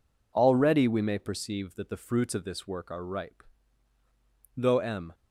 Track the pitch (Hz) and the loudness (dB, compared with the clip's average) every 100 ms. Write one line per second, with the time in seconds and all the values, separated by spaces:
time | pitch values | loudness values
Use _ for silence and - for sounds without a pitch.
0 | _ _ _ - 127 127 147 151 123 110 | _ _ _ 4 4 6 4 4 4 2
1 | 107 101 - 95 - 101 95 - 98 101 | 0 -2 -4 -8 -6 -6 -6 -10 -10 -10
2 | - 120 120 104 92 87 - 90 - 87 | -2 0 0 -4 -6 -10 -8 -10 -8 -10
3 | 90 95 87 _ - _ _ _ _ _ | -6 -6 -8 _ -20 _ _ _ _ _
4 | _ _ _ _ _ - 127 123 117 104 | _ _ _ _ _ -2 2 2 0 -6
5 | 85 - _ | -10 -16 _